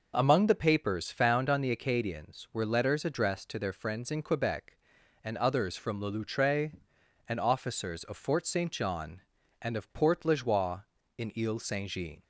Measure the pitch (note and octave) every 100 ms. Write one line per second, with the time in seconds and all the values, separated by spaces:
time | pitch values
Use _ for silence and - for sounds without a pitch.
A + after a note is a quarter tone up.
0 | _ B2+ C3+ E3 G#3 - D#3+ D#3 - F2+
1 | - - A#2+ A#2+ C3 C#3+ C3+ A#2 C3+ A#2+
2 | G#2+ D#2+ D#2 - - A2 A2 A#2 C3 D3
3 | E3 C#3 G#2 G2 - A2 G2+ - A2 A2
4 | B2 D#3 - D3+ B2 D#2 - _ _ _
5 | _ _ A2 A2 B2+ C3 F#2+ - - G#2
6 | G2+ G#2 G#2 - C#3 D3 D3+ - _ _
7 | _ _ - A#2+ G#2+ C3 B2+ - F#2+ E2
8 | - G#2 - D#3 - F3 F3 - G2+ E2+
9 | D#2 F#2 _ _ _ _ A#2 A2+ - -
10 | D3+ F3 D#3+ D3 A#2 G#2 F#2 F2+ - _
11 | _ - A2+ A2+ A2 A2 - G2+ G2 F#2+
12 | E2 D2